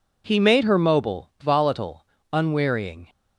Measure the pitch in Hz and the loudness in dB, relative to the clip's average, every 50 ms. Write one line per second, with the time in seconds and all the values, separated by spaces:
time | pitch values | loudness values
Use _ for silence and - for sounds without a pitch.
0 | _ _ _ _ _ - 214 208 202 214 226 269 233 214 202 180 170 165 156 147 | _ _ _ _ _ -2 0 2 4 4 4 4 2 2 2 2 4 2 2 2
1 | 110 110 95 90 - _ _ _ - 147 143 147 151 147 131 - 104 85 78 - | 0 -2 -8 -8 -12 _ _ _ -2 0 0 2 2 0 -2 -4 -8 -10 -10 -16
2 | _ _ _ _ _ _ - 156 160 160 151 147 143 139 123 113 104 90 80 82 | _ _ _ _ _ _ -2 -2 -2 0 0 0 0 -2 -2 -4 -6 -8 -12 -16
3 | 87 _ _ _ _ _ _ | -20 _ _ _ _ _ _